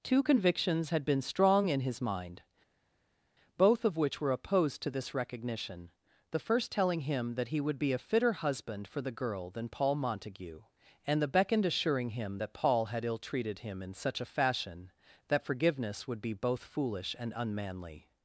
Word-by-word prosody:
Two 265 +1 +4
convictions 180 - +3
had 160 -4 +1
been 140 -2 +3
strong 195 +8 +5
in 140 -4 +1
his 130 -3 -3
mind, 90 -7 -4 1.2
both 225 +5 +7
of 210 -6 +3
which 150 -4 0
were 145 -3 +1
opposed 155 +2 +1
to 145 - -2
this 130 -1 -5
recognition, 115 -9 -5 0.4
the 160 - 0
first 230 +6 +1
telling 180 -4 +2
him 130 -5 -2
that 125 -2 -2
he 150 +1 0
would 150 0 -1
be 140 -2 +1
a 125 - 0
fitter 230 - +3
husband 130 - -4
for 145 - -5
the 135 - -4
girl 105 -7 -5
than 115 +3 -6
Paul 140 +5 +1
Montague, 100 - -6 0.4
and 150 +1 +2
the 150 - +2
beckoned 195 +6 +4
assuring 135 -7 +1
him 105 -4 -6
that 110 +1 -5
Paul 115 -3 +3
had 115 +1 -5
ill 115 -1 -2
treated 110 -6 -4
him 100 -5 -8
in 95 +1 -10
such 130 +6 -3
a - - -4
fashion 100 -9 -1 0.4
that 145 0 +2
forgiveness 135 -6 0
would 120 -4 -5
be 115 0 -3
both 125 +4 -1
foolish 110 -11 -4
and 115 -2 -5
unmanly. 95 -8 -6
125 Hz, 185 wpm, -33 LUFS, 110-155 Hz, 1.2 s, both